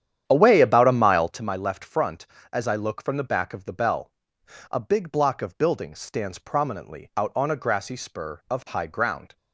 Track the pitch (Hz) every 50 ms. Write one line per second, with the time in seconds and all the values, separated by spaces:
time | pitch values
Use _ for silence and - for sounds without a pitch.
0 | _ _ _ _ _ _ 131 147 196 247 226 170 127 107 120 117 123 127 123 120
1 | 113 101 95 85 82 85 - - 113 104 95 95 98 98 95 - - _ _ 160
2 | 143 92 80 - - _ _ - _ _ - 123 110 117 107 107 104 107 107 -
3 | - - 135 143 135 - 113 92 90 _ - - - - 92 - 117 113 90 65
4 | - _ _ _ _ _ _ _ _ _ - - - _ - 123 107 _ 202 220
5 | 180 160 - 147 143 139 123 - 117 95 _ _ 147 170 147 - 98 73 - -
6 | - - - 123 104 95 90 - _ - - 143 147 139 107 87 62 57 78 73
7 | - _ _ 104 104 104 _ 127 135 151 156 135 - 123 107 98 - - 123 123
8 | - - _ - 80 78 76 - _ _ 127 127 - - - 92 85 82 - 107
9 | 117 117 85 69 - _ _ _ _ _